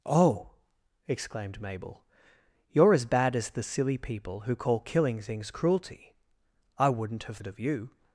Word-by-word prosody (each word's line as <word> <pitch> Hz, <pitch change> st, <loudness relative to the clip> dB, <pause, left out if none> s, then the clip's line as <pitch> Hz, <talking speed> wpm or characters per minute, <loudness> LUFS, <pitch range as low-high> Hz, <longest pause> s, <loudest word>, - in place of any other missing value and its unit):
"Oh!" -, -, +4 dB, 0.6 s
exclaimed 105 Hz, -1 st, -6 dB
Mabel, 95 Hz, -3 st, -11 dB, 0.7 s
"you're 165 Hz, +7 st, +9 dB
as 140 Hz, -10 st, +3 dB
bad 125 Hz, +2 st, +3 dB
as 115 Hz, -3 st, -1 dB
the 120 Hz, -, -6 dB
silly 135 Hz, +4 st, -1 dB
people 105 Hz, -6 st, -9 dB
who 125 Hz, +3 st, -2 dB
call 120 Hz, -1 st, 0 dB
killing 125 Hz, -2 st, 0 dB
things 110 Hz, 0 st, -8 dB
cruelty. 180 Hz, +7 st, -1 dB, 0.6 s
I 140 Hz, +1 st, +5 dB
wouldn't 110 Hz, -3 st, -4 dB
have 110 Hz, -, -11 dB
it 105 Hz, -, -11 dB
of 95 Hz, +3 st, -14 dB
you." 130 Hz, -2 st, -4 dB
115 Hz, 155 wpm, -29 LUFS, 105-135 Hz, 0.7 s, you're